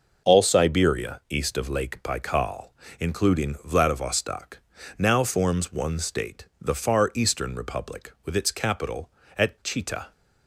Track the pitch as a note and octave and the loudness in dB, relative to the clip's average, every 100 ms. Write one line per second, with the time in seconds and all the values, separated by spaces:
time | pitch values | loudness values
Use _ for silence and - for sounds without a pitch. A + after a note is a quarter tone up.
0 | _ _ - F#2+ - F#2+ E2+ E2 F2 B1 | _ _ 8 8 8 4 4 4 4 2
1 | A#1+ B1+ _ D2 C#2+ - C2 C#2 C2 - | -8 -12 _ -4 -4 -6 -4 -6 -6 -8
2 | - C2 - D2+ A1 G1+ - _ - - | -8 -8 -2 -2 -2 -6 -16 _ -20 -6
3 | E2+ D#2+ G2+ E2+ C#2+ D2 - F2 D#2+ C#2 | -6 2 2 2 -2 -6 0 2 2 0
4 | C2 - - G1+ - - _ - - - | -4 -4 -4 -10 -10 -20 _ -20 -18 -2
5 | G#2 A#2+ B2+ F#2 F#2 F2 - C#2 D2 E2 | 2 2 0 0 2 0 -2 -4 -4 -4
6 | - - G#1+ - - _ - C#2 - A2+ | -6 -6 -8 -12 -20 _ -4 -2 0 2
7 | G#2 A#2+ A2+ - B1+ B1 A#1+ B1 - - | 2 2 -2 -2 -6 -6 -8 -8 -8 -16
8 | - _ - F2+ - - A2 G#2 - A1+ | -16 _ -4 -2 -2 -2 -4 -2 -4 -8
9 | - _ _ - A2 _ - B2 - - | -12 _ _ -2 -2 _ -8 -6 -6 -10
10 | - _ _ _ | -10 _ _ _